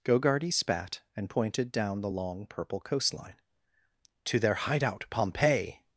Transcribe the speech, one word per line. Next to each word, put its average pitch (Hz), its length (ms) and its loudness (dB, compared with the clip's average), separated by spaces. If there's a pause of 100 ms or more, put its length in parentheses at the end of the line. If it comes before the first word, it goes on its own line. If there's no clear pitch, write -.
Gogarty 139 480 4
spat 92 520 -2 (140)
and 101 140 -4
pointed 120 420 0
down 101 300 -2
the 101 80 -2
long 92 380 -4
purple - 340 -6
coastline. - 560 -4 (880)
"To 120 140 2
their 104 140 4
hideout 131 560 -2
Pompeii!" 110 760 2 (120)